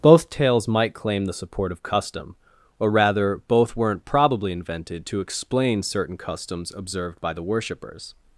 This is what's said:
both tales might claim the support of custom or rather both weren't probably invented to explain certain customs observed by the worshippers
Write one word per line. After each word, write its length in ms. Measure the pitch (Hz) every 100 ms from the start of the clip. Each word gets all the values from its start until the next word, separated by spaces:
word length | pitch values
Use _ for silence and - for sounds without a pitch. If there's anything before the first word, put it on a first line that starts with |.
both 280 | 147 165 -
tales 380 | - 139 120 107
might 260 | 110 113
claim 320 | - 110 101
the 80 | 95
support 380 | - 90 - 92
of 120 | 87
custom 520 | - 101 - 82 73 - _ _ _ _
or 100 | 107
rather 520 | 107 104 101 101 92 -
both 280 | 117 117
weren't 300 | 117 113 95
probably 460 | - 143 147 117 98
invented 560 | 87 87 82 82 85 -
to 120 | 101
explain 640 | 92 - - 127 131 107
certain 340 | 92 101 82 90
customs 540 | - 80 - 87 85
observed 440 | - 92 92 87 85
by 140 | 82
the 100 | 82
worshippers 720 | 87 110 - 87 - 78 - - _